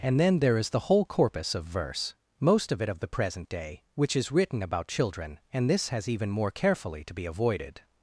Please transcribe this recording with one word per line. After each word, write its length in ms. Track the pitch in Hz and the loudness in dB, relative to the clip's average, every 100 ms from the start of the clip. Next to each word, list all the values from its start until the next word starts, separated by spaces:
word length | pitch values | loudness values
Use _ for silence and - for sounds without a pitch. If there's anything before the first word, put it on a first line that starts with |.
And 180 | 131 131 | 2 4
then 200 | 180 180 | 4 6
there 180 | 139 113 | 4 4
is 140 | 107 | 2
the 160 | - - | -2 4
whole 180 | 202 | 4
corpus 480 | 196 - 131 - 82 | 4 2 2 2 -4
of 100 | 92 | -6
verse 520 | 82 90 69 - - - _ _ | -4 -4 -4 -6 -8 -10 _ _
most 320 | 143 214 - | 4 4 2
of 100 | 98 | -4
it 80 | 104 | -2
of 100 | 87 | -4
the 80 | - | -6
present 400 | - 98 92 87 | -2 -2 -4 -8
day 340 | 87 78 76 _ | -8 -8 -12 _
which 220 | - 147 | -2 0
is 160 | 139 117 | 0 0
written 320 | 147 190 117 | 0 0 -2
about 240 | 92 87 85 | -2 -4 -4
children, 520 | - 117 90 78 73 _ | -2 -2 -2 -10 -12 _
and 160 | 131 123 | -2 2
this 200 | 190 - | 0 -2
has 180 | 117 123 | -4 -4
even 240 | 113 107 | -4 -2
more 220 | 101 101 | -2 -2
carefully 500 | - 196 185 92 78 | 0 0 0 -4 -10
to 120 | 76 | -10
be 120 | 90 85 | -8 -8
avoided. 540 | 82 117 95 69 - _ _ | 0 0 0 -6 -14 _ _